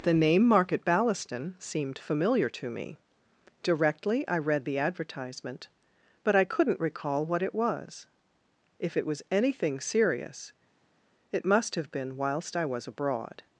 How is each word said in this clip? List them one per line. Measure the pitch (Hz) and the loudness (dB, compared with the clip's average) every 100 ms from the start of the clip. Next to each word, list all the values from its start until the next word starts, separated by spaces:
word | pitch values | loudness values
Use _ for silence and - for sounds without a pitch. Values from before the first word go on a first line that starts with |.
The | 175 | 4
name | 165 156 175 233 | 4 6 6 6
Market | 208 180 151 | 6 4 0
Ballaston | - 175 240 196 - 123 156 185 | 2 2 2 -2 -4 -6 -8 -10
seemed | - 156 139 135 | -6 -4 -4 -8
familiar | - 151 180 254 123 | -4 0 2 2 0
to | - 123 | -2 -8
me | 110 - 151 _ _ _ _ _ _ | -8 -10 -12 _ _ _ _ _ _
directly | - 156 156 147 202 240 - | 0 4 2 2 -2 -2 -2
I | 170 | -2
read | 147 147 | 0 0
the | 127 139 | 0 -2
advertisement, | 151 180 - - 127 131 - 131 - _ _ _ _ _ | -2 -4 -10 -8 -10 -10 -12 -12 -16 _ _ _ _ _
but | 220 | 2
I | 196 | 4
couldn't | 185 - 277 160 | 4 2 2 2
recall | 160 - 151 143 160 | -2 -2 -2 -2 0
what | 175 | 0
it | 190 | -2
was. | 214 233 160 - - - _ _ _ _ _ _ _ | 0 -2 -2 -8 -18 -20 _ _ _ _ _ _ _
If | 170 165 | -2 -2
it | 151 | -2
was | 147 - | -4 0
anything | 190 262 262 160 135 | 2 2 0 -2 -2
serious, | - 220 208 123 - - - _ _ _ _ _ _ _ _ | -2 2 2 0 -6 -14 -20 _ _ _ _ _ _ _ _
it | 202 | -4
must | 185 208 - - | 2 2 2 -6
have | 143 | -6
been | 139 131 131 | -6 -6 -4
whilst | 139 147 - 175 | -2 -2 -4 -4
I | |
was | 156 123 120 | -2 -4 -6
abroad." | 110 143 120 110 - _ | -4 -2 -2 -6 -14 _